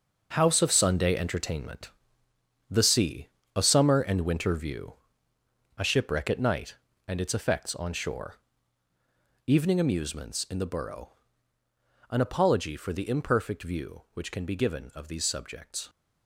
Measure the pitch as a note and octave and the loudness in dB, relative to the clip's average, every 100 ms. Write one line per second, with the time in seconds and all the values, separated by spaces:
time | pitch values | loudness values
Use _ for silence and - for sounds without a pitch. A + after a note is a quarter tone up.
0 | _ _ _ - E3 D#3+ E3+ - F#2+ F#2 | _ _ _ 2 4 4 4 4 4 4
1 | F2+ F#2 F2 F2 - D#2 C2+ - - _ | 2 2 0 -2 -4 -6 -6 -12 -16 _
2 | _ _ _ _ _ _ _ G#2 A2 - | _ _ _ _ _ _ _ 4 4 4
3 | F2 C#2 - _ _ - - C#3+ C#3+ C#3 | 2 -2 -16 _ _ 0 4 6 6 4
4 | - F#2+ E2 E2 - E2 D2+ A#1+ G1+ - | 2 0 2 0 0 -2 -4 -8 -12 -18
5 | _ _ _ _ _ _ _ - G2 C3+ | _ _ _ _ _ _ _ -4 0 0
6 | - D2 - - B2 F2+ - - _ _ | 2 -2 0 0 2 0 -6 -18 _ _
7 | - F2+ F#2 A2+ - - - - F2 F2 | -6 -4 -2 -2 0 -2 -4 -8 -6 -4
8 | - B1 G1+ - _ _ _ _ _ _ | -6 -6 -10 -14 _ _ _ _ _ _
9 | _ _ _ _ - D3+ E3 F3+ E3 F2 | _ _ _ _ 2 4 4 2 2 0
10 | D2+ D#2 B1 - - F#2 F#2 F2 A1 - | -2 -8 -8 -8 -6 -4 -4 -4 -6 -12
11 | - _ _ _ _ _ _ _ _ _ | -16 _ _ _ _ _ _ _ _ _
12 | _ B2 B2 - F#3 A2 E2 D2+ - F2 | _ -2 0 2 4 4 0 -8 -6 -4
13 | G2 C#3 - A#2+ - G#2+ E2+ E2+ A1 G1+ | -2 -4 2 0 0 -8 -6 -6 -6 -14
14 | _ - - - F2 G2 A#2+ D2+ C#2 - | _ -10 -8 -8 -6 -2 -2 -2 -10 -14
15 | D#2 E2 - D2 - - - - - _ | -10 -4 -4 -4 -10 -18 -12 -12 -12 _
16 | _ _ | _ _